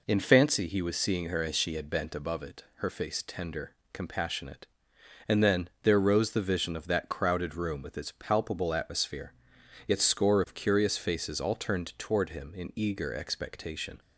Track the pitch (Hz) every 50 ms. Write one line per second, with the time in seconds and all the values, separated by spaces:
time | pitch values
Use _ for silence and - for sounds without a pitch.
0 | _ - 110 98 - - 135 131 143 143 - - 95 80 95 95 87 85 85 -
1 | - - 95 90 85 82 87 82 82 80 78 - - 85 80 78 73 76 82 80
2 | 78 78 - 76 73 82 85 78 73 71 - - - _ _ - - 92 - -
3 | 87 78 - - - - - - 87 85 76 78 73 - _ _ _ _ - -
4 | 90 82 - - 85 82 - - - 67 - - - _ _ _ _ _ _ _
5 | - - - - - - 107 104 107 104 92 90 90 - _ _ - 110 104 101
6 | 95 101 101 107 113 - - 110 95 95 95 87 - - 82 82 78 85 87 82
7 | - _ - - 98 90 90 90 87 80 78 85 85 82 76 71 67 - - -
8 | 76 - - _ - - 107 110 107 - 104 82 92 82 80 80 - - - -
9 | - - - 69 69 - _ _ _ _ _ - - - - - - - 101 -
10 | - - - - 101 101 104 101 90 - - - - 104 101 101 107 98 - -
11 | - 92 87 82 - - 78 - 69 92 113 - - - 101 90 85 - - -
12 | - - 110 104 92 - - 78 69 76 90 92 87 - _ - 107 104 98 -
13 | 82 69 57 65 - - - - - - - - - 82 80 73 - - - -
14 | _ _ _